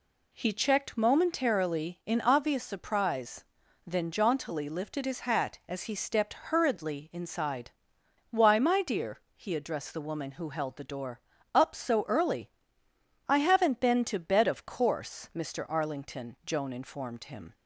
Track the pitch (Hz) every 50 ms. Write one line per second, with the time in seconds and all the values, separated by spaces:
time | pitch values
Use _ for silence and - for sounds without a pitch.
0 | _ _ _ _ _ _ _ - - 220 202 - - - 269 285 277 - - 233
1 | 220 226 269 311 359 349 330 - 262 240 214 196 185 175 170 160 156 170 180 _
2 | _ - 226 233 - 240 269 294 262 302 285 254 - - 208 180 - - 214 208
3 | 202 180 143 131 123 - - - _ _ _ _ _ _ _ _ _ 175 170 180
4 | 165 165 165 208 214 226 262 262 - - 175 156 147 147 160 175 202 - - 285
5 | 254 269 254 - - 247 233 190 147 110 - - _ - 185 185 - - 208 -
6 | - - - 214 208 - - - - - - 330 339 302 220 - 156 156 147 143
7 | 147 - - 175 175 160 - - 160 147 139 127 120 - _ _ _ _ _ _
8 | _ _ _ _ _ _ - 220 226 214 214 220 247 320 370 403 370 - 240 175
9 | 127 110 107 - _ _ _ _ - 202 175 151 143 - 160 143 - - - 160
10 | 147 151 151 151 139 135 135 - 170 156 135 160 143 131 127 - 139 - 143 139
11 | 135 127 120 _ _ _ _ _ _ _ - 254 320 - - - - - 233 220
12 | - - - 294 349 311 165 120 104 _ _ _ _ _ _ _ _ _ _ _
13 | _ _ _ _ _ - 277 285 285 339 370 370 370 302 247 - - 240 240 247
14 | 240 - - 180 165 - 190 202 226 190 131 - _ - - - 247 220 139 -
15 | - - - - - - _ 170 156 - - - - - 160 160 156 156 151 139
16 | 139 - - 139 117 120 - _ _ - 165 147 139 135 123 123 117 - - 147
17 | 135 120 117 117 - - 147 107 87 - - _ _